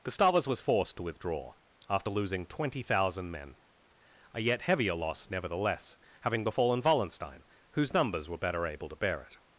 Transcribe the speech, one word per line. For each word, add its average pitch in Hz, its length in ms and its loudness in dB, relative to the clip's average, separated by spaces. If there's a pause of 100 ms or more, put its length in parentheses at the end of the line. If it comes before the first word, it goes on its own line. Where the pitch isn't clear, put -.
Gustavus 180 440 4
was 131 140 0
forced 107 340 2
to - 80 -8
withdraw, 80 500 -4 (340)
after 98 220 0
losing 98 380 -2
twenty 139 360 -6
thousand 95 500 0
men; 71 260 -12 (760)
a 123 80 -6
yet 117 220 0
heavier 127 320 2
loss, 80 360 -4
nevertheless, 90 680 -4 (240)
having 113 200 0
befallen 120 400 2
Wallenstein, 107 640 0 (280)
whose 147 200 0
numbers 90 380 0
were 85 80 -4
better 87 280 0
able 76 220 -6
to 71 80 -10
bear 87 280 0
it. - 120 -20 (220)